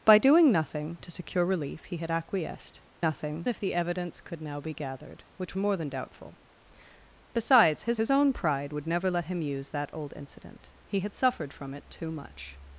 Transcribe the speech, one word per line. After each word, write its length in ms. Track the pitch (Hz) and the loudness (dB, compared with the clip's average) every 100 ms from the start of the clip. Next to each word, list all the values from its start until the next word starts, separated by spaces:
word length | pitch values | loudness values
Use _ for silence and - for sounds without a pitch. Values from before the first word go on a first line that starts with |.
By 140 | - 214 | 8 8
doing 340 | 262 320 320 | 8 8 8
nothing 460 | 180 151 151 151 170 | 6 2 -4 -6 -8
to 100 | - | -8
secure 340 | - - 180 | -8 -4 0
relief 400 | 175 185 143 156 | 0 0 -2 -8
he 120 | - 165 | -8 -6
had 120 | 160 | -2
acquiesced, 720 | 165 - 190 - - - - - - | -4 -2 -6 -6 -8 -12 -16 -20 -2
nothing 460 | 160 151 151 156 170 | -2 0 -4 -2 -4
if 140 | 226 | -2
the 140 | 202 | -2
evidence 480 | 175 170 175 180 - | 0 -2 -2 -4 -8
could 200 | - 160 | -10 -8
now 200 | 151 147 | -6 -6
be 120 | 156 | -6
gathered, 500 | 151 139 135 143 - - - | -6 -6 -6 -12 -16 -20 -10
which 220 | 185 | -6
more 220 | 190 202 190 | -2 0 0
than 120 | 151 | -2
doubtful. 460 | 131 - - - - - - - - - - - - - | -4 -8 -12 -18 -18 -20 -20 -20 -20 -20 -20 -20 -20 -6
Besides, 520 | 233 - 262 170 151 | -6 4 6 6 2
his 160 | - | -2
his 160 | 233 220 | 0 2
own 200 | 269 285 | 4 4
pride 400 | - 165 139 143 | 2 0 0 -2
would 160 | 147 147 | -4 -2
never 220 | 170 185 | 0 0
let 160 | 175 | -2
him 160 | 156 175 | -2 -4
use 300 | 151 139 139 | -2 -4 -4
that 180 | 147 147 | -6 -4
old 200 | 160 147 | -6 -8
incident, 540 | - 143 - - - - - | -8 -12 -14 -16 -18 -20 -20
he 140 | - 196 | -4 -2
had 160 | 202 | -2
suffered 380 | - 262 - 143 | 0 0 0 -8
from 200 | - 139 | -8 -10
it 160 | 139 - | -10 -12
too 220 | - 160 | -8 -6
much. 480 | 160 - - - - - | -6 -10 -14 -16 -16 -20